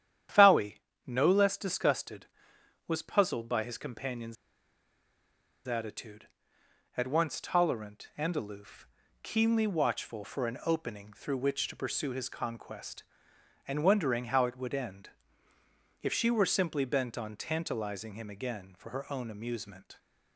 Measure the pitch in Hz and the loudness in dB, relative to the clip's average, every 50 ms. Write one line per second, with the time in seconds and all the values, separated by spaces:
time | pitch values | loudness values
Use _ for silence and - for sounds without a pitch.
0 | _ _ _ _ _ - - - 202 202 175 123 104 104 - - _ _ _ _ | _ _ _ _ _ 4 10 10 12 12 10 6 2 -2 -8 -16 _ _ _ _
1 | _ - 120 127 139 170 190 202 202 196 - - - 185 - - - 151 131 - | _ -4 0 4 4 4 6 6 4 2 2 -4 -6 -6 -4 2 2 2 2 2
2 | - - 110 101 - _ _ _ - - _ _ _ _ _ _ _ - 165 156 | -4 -10 -12 -12 -14 _ _ _ -20 -20 _ _ _ _ _ _ _ -4 -4 -4
3 | - - - 208 190 - 139 117 113 117 123 110 110 120 117 - - 139 117 - | -4 2 4 4 4 4 2 -4 -2 0 0 0 0 -2 -6 -8 -8 -8 -8 -6
4 | - 135 123 117 117 113 113 _ _ _ _ _ _ _ _ _ _ _ _ _ | -6 -4 -4 -4 -6 -8 -10 _ _ _ _ _ _ _ _ _ _ _ _ _
5 | _ _ _ _ _ _ _ _ _ _ _ _ _ 127 120 117 110 107 - - | _ _ _ _ _ _ _ _ _ _ _ _ _ -4 -4 -2 -4 -6 -8 -10
6 | - 110 101 - - _ _ _ _ _ _ _ _ _ _ _ _ _ _ - | -12 -12 -16 -16 -20 _ _ _ _ _ _ _ _ _ _ _ _ _ _ -4
7 | 123 127 139 160 165 151 - - - - - 175 175 165 131 110 107 104 104 _ | -2 0 2 0 0 0 -4 -10 -8 0 2 4 4 4 0 -2 -6 -12 -14 _
8 | - - _ - 151 170 175 151 107 101 104 101 101 - - - - - _ _ | -20 -16 _ -4 -2 0 0 -2 -4 -4 -8 -10 -12 -18 -20 -20 -20 -20 _ _
9 | _ _ _ _ - - - 220 226 226 226 220 220 214 180 160 143 123 - - | _ _ _ _ -14 -2 2 2 4 4 4 2 2 2 2 2 2 2 2 -2
10 | - - - 107 101 - - 143 127 117 120 - - 165 165 160 _ 123 110 104 | -6 -8 -8 -10 -8 -6 -2 -2 -2 -2 -2 -2 0 0 0 0 _ -8 -8 -8
11 | 101 107 101 - - - 139 127 127 139 139 - - - 139 - 135 123 - - | -14 -16 -18 -10 -4 -2 -2 2 0 0 0 0 -6 -6 -6 -6 -6 -4 -4 -4
12 | - 135 123 131 123 - - - 131 117 117 107 - - 107 101 - - - - | -4 -2 -4 -4 -6 -8 -6 -4 -4 -4 -4 -8 -10 -12 -12 -12 -10 -12 -14 -14
13 | - _ _ _ _ _ _ _ _ _ _ _ _ - 139 147 151 185 214 208 | -18 _ _ _ _ _ _ _ _ _ _ _ _ -4 -2 2 4 4 4 4
14 | 170 135 120 120 123 117 123 135 127 123 - 127 127 120 135 139 127 104 95 101 | 4 2 0 0 0 2 4 4 4 4 0 -4 -4 -2 -2 -2 -4 -4 -8 -12
15 | 98 - - _ _ _ _ _ _ _ _ _ _ _ _ _ _ _ _ _ | -18 -20 -20 _ _ _ _ _ _ _ _ _ _ _ _ _ _ _ _ _
16 | - 135 - - - 233 240 226 190 - - - 185 160 - 147 135 123 143 135 | -4 -2 -2 0 0 2 4 2 2 2 2 0 0 0 0 -2 0 2 2 0
17 | 127 120 - 131 110 107 107 - - - 156 165 170 - 143 113 107 104 101 98 | 0 0 -4 -6 -6 -6 -8 -10 -6 -4 -4 -4 -2 -2 -2 -2 -2 -4 -4 -6
18 | - 110 98 113 113 104 101 101 127 123 117 101 92 95 95 _ - 117 110 139 | -8 -10 -10 -10 -10 -10 -8 -6 -6 -4 -4 -6 -10 -14 -20 _ -12 -8 -6 -6
19 | - - 143 131 123 113 104 101 113 120 120 107 - 101 92 92 - _ - - | -6 -4 -6 -6 -6 -6 -8 -6 -6 -4 -4 -6 -6 -10 -14 -18 -18 _ -20 -20
20 | _ _ _ _ _ _ _ | _ _ _ _ _ _ _